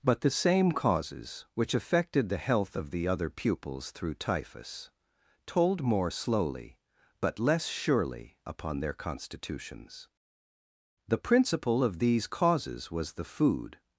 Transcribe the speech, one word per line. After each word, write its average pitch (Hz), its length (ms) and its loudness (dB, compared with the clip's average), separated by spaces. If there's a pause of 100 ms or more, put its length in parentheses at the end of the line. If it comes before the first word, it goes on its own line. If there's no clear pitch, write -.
But 123 180 4
the 139 100 4
same 185 400 4
causes, 82 800 -2
which 117 220 0
affected 135 540 0
the 95 80 0
health 104 380 0
of 76 140 -4
the 85 180 -2
other 87 220 0
pupils 73 640 -4
through 80 240 -4
typhus, - 720 -6 (560)
told 180 360 2
more 104 280 2
slowly, 73 720 -2 (420)
but - 180 0
less 147 280 2
surely, 65 800 -2
upon 76 340 -4
their 73 140 -2
constitutions. - 1120 -10 (1000)
The 113 100 2
principal 151 640 2
of 98 160 0
these 117 300 2
causes 156 600 0
was 82 240 -4
the 85 100 -6
food. 80 560 0 (180)